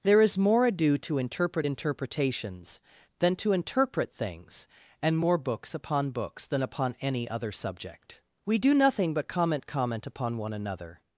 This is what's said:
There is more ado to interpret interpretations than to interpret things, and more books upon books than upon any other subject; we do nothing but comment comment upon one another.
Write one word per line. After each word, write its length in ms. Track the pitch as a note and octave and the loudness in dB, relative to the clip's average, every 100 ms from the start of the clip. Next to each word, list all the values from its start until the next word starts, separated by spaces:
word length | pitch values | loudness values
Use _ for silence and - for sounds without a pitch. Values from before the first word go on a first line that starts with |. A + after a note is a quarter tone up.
There 180 | G3 G#3 | 6 6
is 140 | A3 | 6
more 300 | F#3+ G3 A3+ | 4 4 4
ado 320 | B3 F3 D#3 C#3+ | 2 2 2 2
to 220 | - C#3+ | 0 -2
interpret 480 | B2+ - F3 E3+ | -2 -2 0 0
interpretations 1120 | C#3+ C#3 D3+ C#3 C3 - C3+ A#2+ G#2 F2+ - - _ - _ _ | -2 -2 -4 -4 -6 0 0 -2 -8 -10 -16 -20 _ -20 _ _
than 160 | F3 F#3 | 0 2
to 140 | G#3+ | 2
interpret 640 | F#3+ - C4 C4+ - A#2+ | 0 0 0 0 0 -4
things, 560 | - G#2+ E2 - - - - - _ | -4 -6 -6 -16 -20 -20 -20 -20 _
and 140 | D#3 D#3+ | 0 2
more 200 | E3+ F3 | 2 0
books 380 | C3 A2 - | 0 -6 -6
upon 360 | D#3 - D3 C#3 | -12 -2 -2 0
books 360 | B2 G2 - - | -4 -6 -8 -6
than 160 | C#3 | -4
upon 320 | B2+ - B2+ C3 | -4 -2 -4 -2
any 280 | C3+ B2+ A#2 | -4 -4 -4
other 220 | A2+ A2 | -6 -6
subject; 680 | - G#2 F2+ F2+ - - - _ _ | -6 -8 -8 -14 -16 -20 -20 _ _
we 140 | - A3 | -2 2
do 140 | C4 | 4
nothing 400 | C#4+ C4+ A#3+ E3+ | 6 4 4 0
but 140 | D3+ - | 0 -2
comment 400 | F3+ E3+ D3 - | 0 0 0 -2
comment 400 | C#3+ B2 A2+ A#2+ | -2 0 -2 -6
upon 300 | - B2 A#2 | -6 -4 -2
one 160 | G#2+ | -4
another. 480 | G#2+ G#2 F#2 E2+ E2+ _ | -4 -6 -6 -10 -16 _